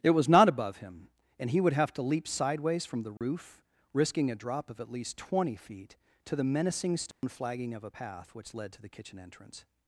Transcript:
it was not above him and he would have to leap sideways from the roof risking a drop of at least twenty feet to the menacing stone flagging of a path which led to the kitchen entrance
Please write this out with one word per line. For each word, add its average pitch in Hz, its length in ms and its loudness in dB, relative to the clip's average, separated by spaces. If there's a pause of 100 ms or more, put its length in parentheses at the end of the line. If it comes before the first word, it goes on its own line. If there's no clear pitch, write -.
it 165 80 8
was 156 160 4
not 180 220 10
above 117 280 -4
him 90 300 -14 (320)
and 123 100 -4
he 160 120 2
would 175 120 4
have 147 200 2
to 139 100 -6
leap 151 240 -2
sideways 151 580 -2
from 120 160 -6
the 110 100 -8
roof 120 520 -8 (300)
risking 147 360 2
a 117 60 -4
drop 123 340 -6
of 117 100 -12
at 113 120 -10
least 123 260 -8
twenty 180 380 0
feet 95 420 -16 (280)
to - 100 -4
the 143 80 0
menacing 170 540 0
stone - 300 -8
flagging 123 460 -6
of 104 100 -10
a 107 80 -12
path 98 460 -12
which 110 180 -14
led 104 200 -8
to - 80 -20
the 104 80 -16
kitchen - 300 -16
entrance 98 460 -18 (220)